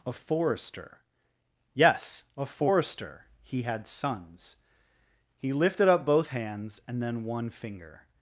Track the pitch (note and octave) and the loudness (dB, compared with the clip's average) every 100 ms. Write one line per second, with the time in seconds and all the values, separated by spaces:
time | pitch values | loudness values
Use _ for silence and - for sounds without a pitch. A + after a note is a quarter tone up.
0 | - B2 - D#3+ E3 G#2 - - C2+ - | -8 -10 -4 0 0 -2 -6 -12 -18 -20
1 | _ _ _ _ _ _ _ C3 D#3+ - | _ _ _ _ _ _ _ 6 6 6
2 | - - _ - C3+ - F#3+ F#3+ D3+ - | -8 -14 _ -8 -8 0 4 4 2 -8
3 | F2 C#2 _ _ - B2+ A#2+ A2 G#2 - | -12 -14 _ _ -6 -4 -2 -4 -8 -6
4 | C#3+ G#2+ E2 E2+ - - _ _ _ _ | -4 -6 -10 -18 -18 -18 _ _ _ _
5 | _ _ _ _ C3+ C#3 F3 F#3+ G3 F3 | _ _ _ _ -2 2 2 4 6 6
6 | C#3 D3 D#3+ B2+ A2 G#2 G#2+ - - A#2+ | 4 2 2 -6 -6 -6 -8 -12 -6 -4
7 | A#2+ A#2 A2+ A#2 A#2 - A#2 G2 D#2+ - | -2 -4 -4 -4 -6 -8 -12 -12 -16 -20
8 | _ _ | _ _